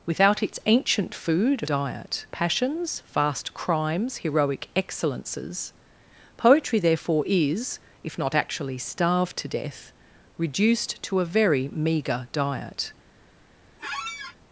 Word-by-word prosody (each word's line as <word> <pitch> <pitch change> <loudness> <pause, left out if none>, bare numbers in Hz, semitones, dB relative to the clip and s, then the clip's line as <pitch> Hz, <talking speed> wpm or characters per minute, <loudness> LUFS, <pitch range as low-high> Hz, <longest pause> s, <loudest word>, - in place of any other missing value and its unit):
Without 195 +6 +5
its 210 - -2
ancient 220 -4 +3
food 215 - +1
of 150 - -4
diet 140 -2 -3
passions, 265 - -1
vast 145 -1 -1
crimes, 170 +9 -1
heroic 145 -4 0
excellences, 190 - -3 0.6
poetry 245 -2 +6
therefore 165 -3 +2
is, 185 - +1 0.2
if - - -9
not - - -1
actually 135 -4 -1
starved 180 +7 0
to - - -4
death, - - -7 0.4
reduced 205 - +1
to 190 -2 0
a 180 - +1
very 170 -8 +3
meagre 155 -6 -1
diet. 140 -2 -3
170 Hz, 110 wpm, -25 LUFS, 150-215 Hz, 0.6 s, poetry